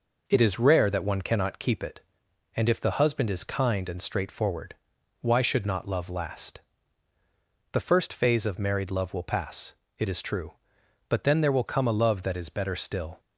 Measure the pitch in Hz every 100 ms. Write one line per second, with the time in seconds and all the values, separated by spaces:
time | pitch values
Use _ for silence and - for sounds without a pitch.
0 | _ _ _ 196 113 95 127 156 107 95
1 | 98 95 - 110 98 - - 113 76 -
2 | _ _ _ _ _ - 113 113 107 -
3 | 151 - 113 95 - - 131 101 90 87
4 | - 104 95 - 107 85 82 - _ _
5 | _ _ 117 120 - 123 104 95 95 92
6 | 87 90 80 - - - _ _ _ _
7 | _ _ _ _ _ _ _ 120 - 180
8 | - - 123 117 107 98 101 101 95 95
9 | 92 92 - 101 78 - - _ _ _
10 | 104 90 - 101 78 - _ _ _ _
11 | _ 110 - 156 151 135 117 139 127 107
12 | 113 101 90 90 82 - 95 87 - 98
13 | 82 82 _